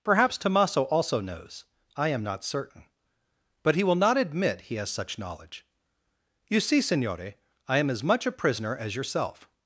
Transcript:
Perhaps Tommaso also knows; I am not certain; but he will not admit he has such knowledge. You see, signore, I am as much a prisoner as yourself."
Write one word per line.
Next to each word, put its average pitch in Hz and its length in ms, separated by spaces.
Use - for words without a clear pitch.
Perhaps 214 360
Tommaso 190 460
also 156 360
knows; - 440
I 151 140
am 127 140
not 98 200
certain; - 420
but 156 140
he 185 80
will 180 140
not 214 200
admit 160 440
he - 140
has 104 140
such - 300
knowledge. 92 440
You 214 120
see, 285 220
signore, 101 540
I 131 100
am 143 140
as 110 120
much 208 220
a 262 60
prisoner 117 440
as 110 200
yourself." 135 520